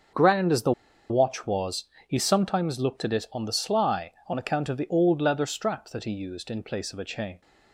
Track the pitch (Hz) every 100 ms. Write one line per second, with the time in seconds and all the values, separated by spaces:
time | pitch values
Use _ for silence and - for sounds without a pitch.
0 | _ - 175 196 185 139 139 123 _ _
1 | - 120 127 - - 98 95 92 - _
2 | _ 135 - 196 190 185 170 127 127 -
3 | 113 110 - 120 110 - - 214 180 98
4 | 82 _ - 131 - 151 147 131 147 170
5 | 175 156 147 143 143 - 220 180 - 113
6 | 113 98 95 90 - 110 - 107 - 98
7 | 95 - 104 92 _ _ _